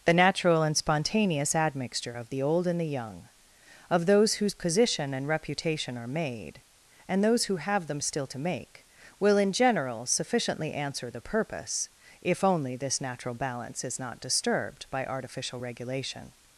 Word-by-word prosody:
The 170 - +6
natural 180 -2 +6
and 155 0 +1
spontaneous 150 +2 +2
admixture 135 -7 -1
of 120 -1 -11
the 135 0 -4
old 165 +6 +2
and 175 -1 0
the 165 - -1
young, 115 - -8 0.6
of 170 0 +3
those 205 +1 +6
whose 205 -3 0
position 175 - +2
and 135 +2 -5
reputation 155 -4 -2
are 120 0 -10
made 130 -7 -6 0.4
and 185 +3 +1
those 230 +2 +4
who 195 -2 -1
have 200 +1 -1
them 150 -1 -5
still 145 0 -1
to 130 - -10
make, 180 +7 -6 0.3
will 205 0 +5
in 200 -1 +4
general 140 - +2
sufficiently 165 - +1
answer 140 -4 -5
the 120 0 -11
purpose, 215 - -2 0.3
if 180 +2 0
only 155 -10 +2
this 135 +1 -1
natural 125 -1 -6
balance 120 -1 -6
is 130 -2 -4
not 125 -3 -9
disturbed 195 - 0
by 135 -2 -3
artificial 130 -1 -7
regulation. 125 +1 -7
150 Hz, 165 wpm, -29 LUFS, 130-180 Hz, 0.6 s, The